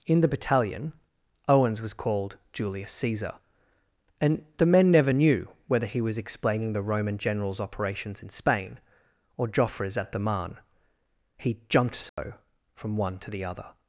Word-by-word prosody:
In 165 +1 +5
the 165 - +6
Battalion, 135 - 0 0.5
Owens 130 -6 +5
was 110 -2 -6
called 100 -4 -3 0.2
"Julius 100 -2 -4
Caesar," 110 -5 -2 0.9
and 150 +1 +2
the 165 - +5
men 185 +2 +8
never 150 -6 +7
knew 145 +2 +4 0.2
whether 120 -2 +2
he 120 +4 -3
was 115 -1 -2
explaining 110 -1 -1
the 105 -1 -2
Roman 105 0 -1
general's 100 -1 -2
operations 100 0 -5
in - - -14
Spain, - - 0 0.6
or 120 - -1
Joffre's 105 -3 0
at 100 - -4
the - - -3
Marne, 100 -4 -3 0.8
he 115 -3 -3
jumped 125 -1 +3
so - - -6 0.4
from 105 -1 -6
one 95 -3 -2
to 100 - -13
the 100 -2 -6
other. 90 -1 -9
110 Hz, 155 wpm, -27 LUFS, 100-130 Hz, 0.9 s, men